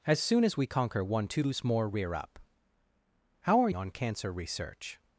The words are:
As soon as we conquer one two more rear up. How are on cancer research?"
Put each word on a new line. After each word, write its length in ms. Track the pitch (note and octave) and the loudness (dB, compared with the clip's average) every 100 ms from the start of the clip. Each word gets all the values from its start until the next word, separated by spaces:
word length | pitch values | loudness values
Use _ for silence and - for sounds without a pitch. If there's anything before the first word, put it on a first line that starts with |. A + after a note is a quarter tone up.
| - | 2
As 120 | D3+ | 0
soon 240 | - A#3 | 4 4
as 140 | A3+ - | 4 2
we 80 | |
conquer 380 | C3+ C3+ A#2+ G#2+ | 0 0 0 0
one 240 | F#2+ A2 G2+ | 0 0 0
two 240 | - C#3 C3 | -2 -2 -2
more 240 | B2+ A2+ G#2+ | 0 0 0
rear 260 | G2+ F2+ | -2 -2
up. 280 | E2 - - - _ _ _ _ _ _ _ _ _ | -4 -6 -16 -20 _ _ _ _ _ _ _ _ _
How 180 | - A#3 | 4 4
are 80 | A#3+ | 4
on 180 | F2+ F#2+ | 0 -4
cancer 380 | - A#2 G#2+ G2+ | -4 -4 -2 -4
research?" 720 | F2+ E2+ - - - - - _ | -6 -6 -6 -8 -8 -16 -16 _